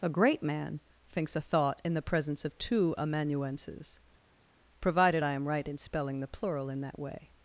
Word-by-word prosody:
A 175 - +2
great 225 - +5
man 150 -1 -3 0.3
thinks 160 -3 -2
a 155 - 0
thought 145 -3 +2
in 170 - +1
the 155 - 0
presence 150 -2 0
of 155 -1 -5
two 190 -9 +3
amanuenses, 150 -2 -3 0.8
provided 180 -3 +5
I 145 -1 +2
am 140 +1 -2
right 150 -1 -1
in 145 0 -6
spelling 140 -2 -3
the 135 - -5
plural 140 -6 -3
in 135 +1 -5
that 135 +1 -9
way. 140 -1 -10
150 Hz, 185 wpm, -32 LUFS, 140-165 Hz, 0.8 s, great